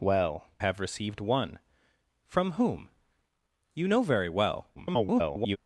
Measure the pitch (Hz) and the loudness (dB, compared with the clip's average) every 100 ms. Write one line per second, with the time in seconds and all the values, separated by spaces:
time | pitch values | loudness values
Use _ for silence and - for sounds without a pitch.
0 | 95 95 87 76 - _ 101 92 95 - | 4 4 2 -2 -12 _ -2 -2 -6 -4
1 | 104 104 104 131 90 - _ _ _ _ | -6 -4 -2 0 -2 -10 _ _ _ _
2 | _ _ _ 180 185 170 240 104 - _ | _ _ _ -2 -2 0 0 -2 -12 _
3 | _ _ _ _ _ _ _ 151 185 220 | _ _ _ _ _ _ _ -6 0 2
4 | 214 113 87 87 101 - - - - 170 | 4 2 2 2 2 0 -10 -12 -2 0
5 | 101 240 78 73 120 196 | 2 2 0 -2 -2 -2